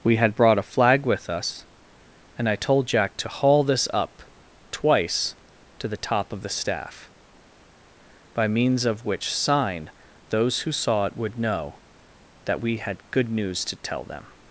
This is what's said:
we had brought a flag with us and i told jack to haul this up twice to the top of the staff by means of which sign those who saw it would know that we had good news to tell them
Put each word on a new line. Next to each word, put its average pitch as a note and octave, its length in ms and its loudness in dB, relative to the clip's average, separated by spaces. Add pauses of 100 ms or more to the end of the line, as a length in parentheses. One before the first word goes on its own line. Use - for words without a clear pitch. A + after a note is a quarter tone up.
we A#2 120 4
had A2 200 2
brought A2+ 220 6
a G2 60 0
flag C3+ 420 4
with G#2+ 240 0
us - 340 -6 (760)
and A#2 120 0
i G#2+ 60 2
told C3+ 320 2
jack G#2 300 0
to - 120 -6
haul C#3+ 340 4
this C3+ 300 2
up - 300 -4 (480)
twice - 640 0 (420)
to - 100 -8
the G#2 100 -4
top - 360 -2
of G2 80 -10
the G2+ 80 -8
staff - 640 -6 (1200)
by A2+ 100 2
means B2 400 2
of A2+ 180 -2
which G2+ 300 -4
sign G2 560 -2 (400)
those A#2 300 0
who D#3+ 120 -4
saw G#2+ 340 0
it - 100 -6
would A2+ 240 -6
know F#2+ 380 -2 (680)
that E2 160 -2
we A#2 180 -2
had G2+ 200 -8 (140)
good B2 200 0
news G2+ 320 -2
to - 140 -8
tell - 260 -8
them - 280 -16 (180)